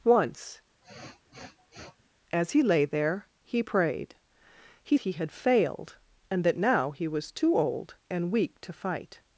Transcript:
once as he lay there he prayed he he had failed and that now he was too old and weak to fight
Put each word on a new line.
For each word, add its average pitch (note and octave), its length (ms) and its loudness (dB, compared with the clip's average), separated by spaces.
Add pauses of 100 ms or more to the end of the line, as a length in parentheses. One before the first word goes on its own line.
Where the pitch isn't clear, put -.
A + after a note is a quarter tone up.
once A3+ 580 2 (1700)
as E3+ 200 0
he D4+ 120 4
lay E3 220 4
there D#3 420 -2 (160)
he A#3 200 -2
prayed F3+ 520 -2 (720)
he - 180 2
he F#3 140 -4
had D#3 180 -6
failed - 680 0 (320)
and F3+ 140 -2
that E3+ 120 4
now E3+ 360 0
he D#3+ 160 -6
was D3+ 240 -6
too D#4+ 260 0
old B2+ 380 -2 (160)
and F3 200 -2
weak G#3+ 300 -2
to - 120 -14
fight - 460 -8 (180)